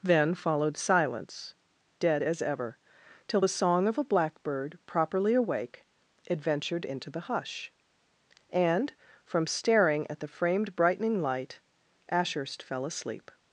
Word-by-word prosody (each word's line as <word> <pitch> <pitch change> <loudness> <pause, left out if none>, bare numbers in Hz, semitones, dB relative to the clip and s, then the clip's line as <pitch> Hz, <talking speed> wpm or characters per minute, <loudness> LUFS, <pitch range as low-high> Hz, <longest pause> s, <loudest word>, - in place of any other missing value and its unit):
Then 170 -3 +5
followed 155 -4 0
silence, - - +1 0.5
dead 155 -4 +3
as 165 +1 -1
ever, 125 -4 -3 0.5
till 205 -3 +2
the 190 -1 +4
song 185 0 +3
of 225 - -1
a 295 - +2
blackbird, 155 - -1
properly 190 +7 +2
awake, 255 - -1 0.5
adventured 160 0 -1
into 135 -2 -7
the 165 - -6
hush. 235 - -4 0.8
And, 180 - +2 0.3
from 165 -2 0
staring 170 -11 +4
at 150 - -8
the 150 - -7
framed 180 +5 -1
brightening 190 +4 +3
light, 130 -2 -3 0.5
Ashurst 175 -6 -1
fell 130 0 -5
asleep. 160 - -7
170 Hz, 130 wpm, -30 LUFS, 150-190 Hz, 0.8 s, Then